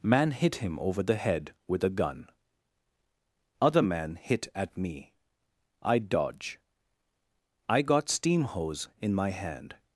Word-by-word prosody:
Man 130 +9 +5
hit 165 +5 +1
him 90 -10 -5
over 95 +1 -1
the 115 +4 +3
head 105 - -2
with 90 +1 -1
a 95 - +5
gun. 95 - -3 1.3
Other - - +7
man 80 -2 -2
hit - - -2
at - - -5
me. 85 -6 -7 0.7
I 120 0 +4
dodge. 105 -4 -2 1.1
I 135 +6 +5
got 145 +1 +3
steam 170 0 +3
hose 80 - -5
in 105 -1 -1
my 100 0 +1
hand. 95 -6 -8
100 Hz, 140 wpm, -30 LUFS, 90-125 Hz, 1.3 s, Other